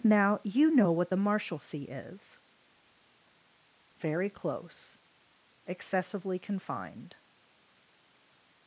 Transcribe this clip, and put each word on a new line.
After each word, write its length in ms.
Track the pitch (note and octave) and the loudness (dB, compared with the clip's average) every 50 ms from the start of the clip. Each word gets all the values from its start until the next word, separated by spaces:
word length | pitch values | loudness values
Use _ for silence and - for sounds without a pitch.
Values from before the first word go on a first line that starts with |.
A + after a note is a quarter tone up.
| - | 6
Now, 360 | G#3+ G#3+ G#3 G3 G3+ G#3 G3+ - | 6 6 6 6 4 2 0 -2
you 300 | G3+ F#3 C4 D4+ D#4+ E4 | -2 2 4 4 6 6
know 180 | B3+ G3+ F3 | 6 6 6
what 200 | E3 E3 F3+ - | 4 2 2 0
the 80 | F#3 | 0
Marshalsea 720 | F#3+ G3+ G#3 G#3 G#3+ - - F#3 C#3 - - - D3 C#3 | 0 2 2 0 0 -2 -4 -6 -6 -8 -8 -8 -8 -8
is. 520 | - C#3 C3 E2+ G#2 F3+ G3+ - - - - _ _ _ _ _ _ _ _ _ _ _ _ _ _ _ _ _ _ _ _ _ _ _ _ _ _ _ _ _ _ _ | -8 -10 -10 -10 -12 -14 -16 -18 -20 -20 -20 _ _ _ _ _ _ _ _ _ _ _ _ _ _ _ _ _ _ _ _ _ _ _ _ _ _ _ _ _ _ _
Very 320 | _ - D#3 D3+ E3+ F#3+ G3+ | _ -4 -2 -2 0 -2 -4
close. 720 | G3 - - D#3+ C3 - - F2 - - - - - - _ _ _ _ _ _ _ _ _ _ _ _ _ | -6 -4 -6 -4 -4 -4 -8 -12 -18 -18 -18 -20 -20 -20 _ _ _ _ _ _ _ _ _ _ _ _ _
Excessively 720 | - F#3 - - - - F#3 F3 - - F#3+ F3 F#3+ F#3 F#3 | -10 -8 -8 -6 -2 -2 -2 -2 -2 -8 -8 -4 -4 -4 -4
confined. 800 | - - G3+ F#3 - - C#3 G#2 F#2 - - G#2+ - - - - _ _ _ _ _ _ _ _ _ _ _ _ _ _ _ _ _ _ _ _ _ _ _ _ _ _ _ _ _ | -4 -4 -6 -4 -4 -6 -6 -6 -6 -10 -12 -16 -16 -16 -20 -20 _ _ _ _ _ _ _ _ _ _ _ _ _ _ _ _ _ _ _ _ _ _ _ _ _ _ _ _ _